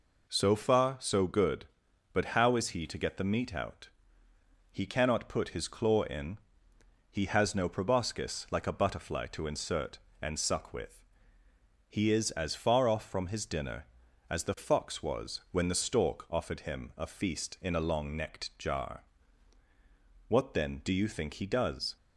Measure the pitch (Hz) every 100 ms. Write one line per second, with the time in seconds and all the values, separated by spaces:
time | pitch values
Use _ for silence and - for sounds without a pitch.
0 | _ _ _ - 98 104 - 127 131 131
1 | - 101 92 107 87 64 - _ _ _
2 | _ 95 - 113 120 120 110 87 78 87
3 | 85 - 95 110 123 78 55 - - _
4 | _ _ _ _ _ _ _ - 98 131
5 | 127 110 - 123 - 87 - - 110 107
6 | 69 73 73 110 _ _ _ _ - _
7 | _ - 98 107 104 101 87 - 95 127
8 | 117 - 65 - - 87 95 82 98 -
9 | - 71 64 - 78 76 - 82 65 -
10 | - - 78 78 - 85 - 64 50 -
11 | _ _ - _ _ _ _ _ _ 104
12 | 107 110 110 - 78 - 117 123 123 107
13 | - 95 90 107 - 82 67 57 - -
14 | _ _ _ 87 - 98 - 139 - -
15 | 78 60 57 - _ 90 87 87 - 120
16 | 82 - - 82 - 78 - 67 62 -
17 | 80 - 101 76 - - 92 85 80 78
18 | 73 76 78 - - - 82 67 64 -
19 | _ _ _ _ _ - _ _ _ _
20 | _ - - 117 139 - 71 69 - 95
21 | 107 - 76 - 98 123 98 - - -
22 | _